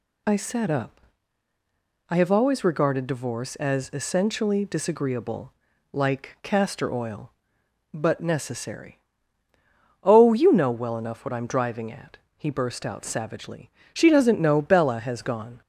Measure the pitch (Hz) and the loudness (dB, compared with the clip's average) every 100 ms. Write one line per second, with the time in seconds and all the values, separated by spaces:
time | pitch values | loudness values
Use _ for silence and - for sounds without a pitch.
0 | _ _ - 202 - 240 208 147 104 _ | _ _ -2 -2 -2 -4 -2 -2 -4 _
1 | _ _ _ _ _ _ _ _ _ _ | _ _ _ _ _ _ _ _ _ _
2 | _ 175 170 202 262 262 185 147 143 135 | _ 0 2 4 2 2 0 2 0 0
3 | 127 127 123 117 131 - 143 135 131 143 | -4 -6 -4 -6 -8 -6 -2 -2 -4 -10
4 | - 185 208 - 214 202 202 160 - 156 | -4 0 -2 -2 -2 -2 -2 -6 -6 -4
5 | 139 123 107 107 113 _ _ _ _ 139 | -4 -4 -6 -10 -10 _ _ _ _ -2
6 | 135 135 - _ - 202 196 - 135 123 | -2 -2 -8 _ -2 0 0 -2 -6 -4
7 | 117 107 123 _ _ _ _ _ _ 156 | -6 -10 -16 _ _ _ _ _ _ -4
8 | 160 151 165 151 - 123 - - 87 _ | -2 -2 -2 -4 -4 -10 -10 -12 -16 _
9 | _ _ _ _ _ _ _ _ _ _ | _ _ _ _ _ _ _ _ _ _
10 | 185 220 233 226 349 240 131 117 120 117 | 6 8 8 6 6 6 2 -2 -6 -6
11 | 117 113 139 120 117 135 123 117 113 131 | -6 -8 -8 -8 -4 -2 -2 -6 -10 -12
12 | - - _ _ 156 135 123 - 127 101 | -20 -20 _ _ -6 -4 -6 -6 -10 -10
13 | - 120 110 110 - 110 - _ _ - | -8 -8 -8 -12 -16 -18 -20 _ _ 4
14 | 330 294 240 214 156 151 147 185 147 113 | 6 6 4 2 2 2 4 4 4 -2
15 | 120 120 - 117 120 120 | -6 -6 -6 -8 -10 -18